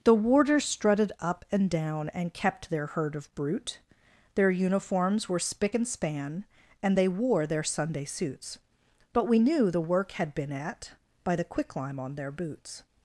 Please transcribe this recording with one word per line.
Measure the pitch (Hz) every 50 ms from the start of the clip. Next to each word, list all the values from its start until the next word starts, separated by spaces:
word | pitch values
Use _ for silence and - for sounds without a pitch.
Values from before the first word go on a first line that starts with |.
| _
The | 240 226
Warders | 214 214 233 254 285 294 269 302 294 -
strutted | - - - - 208 208 196 214 190 - _
up | - 170 180 - - _
and | - 202 196 180
down, | 170 165 160 156 156 156 151 151 -
And | 180 175 170 _
kept | - - 190 - - - -
their | 165 151 147
herd | 147 - 170 156 151 147
of | 147 139 - _
brute, | - 147 143 180 254 _ - - - _ _ _ _ _ _ _ _ _ _ _
Their | 208 196 190
uniforms | 185 180 185 185 190 196 - - 196 185 180 190 202 220 -
were | - 180 170
spick | - - - _ 208 202 -
and | 233 233
span, | - - - - 156 151 143 139 143 156 180 208 _ _ _ _ _ _ _
And | - 196 196
they | 185 185
wore | 190 180 190 240 262 226 165 151
their | 156 165 151 156
Sunday | - - - 151 160 156 143 143
suits, | - - - 120 131 - - - - - - _ _ _ _ _ _ _ _ _ _ _
But | - -
we | 240 233 226
knew | 226 269 339 311 233 185
the | 165 175
work | 160 160 180 185 190 -
had | - - 175 151 -
been | 170 143 147
at | 143 139 147 165 - _ - - - _ _ _ _ _ _
By | 185 175
the | 165 170
quicklime | _ - - 294 _ - 160 131 139 139
on | 135 131 131 143
their | 147 139 143
boots. | 143 160 180 156 131 - _ - - - - _ _ _